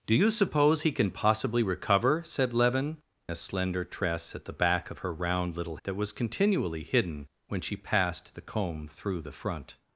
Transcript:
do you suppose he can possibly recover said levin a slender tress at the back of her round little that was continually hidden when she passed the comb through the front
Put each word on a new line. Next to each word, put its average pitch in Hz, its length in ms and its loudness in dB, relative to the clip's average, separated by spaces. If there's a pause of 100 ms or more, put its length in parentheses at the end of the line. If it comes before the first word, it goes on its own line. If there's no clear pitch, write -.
do 107 80 4
you 196 160 4
suppose 151 500 4
he 156 100 0
can 104 200 2
possibly 113 500 2
recover 107 600 2
said 127 300 -2
levin 131 440 2 (300)
a 85 80 -4
slender 92 480 -2
tress 85 520 -4
at 85 100 -8
the - 80 -8
back 87 380 0
of 85 80 -8
her 92 120 -4
round 87 460 -2
little 82 260 -4
that 95 120 -4
was 104 160 -2
continually 117 720 0
hidden 82 440 -2 (200)
when 95 140 -2
she - 160 -4
passed - 580 -2
the - 60 -10
comb 82 480 -4
through 92 320 -4
the - 100 -10
front 82 440 -6 (200)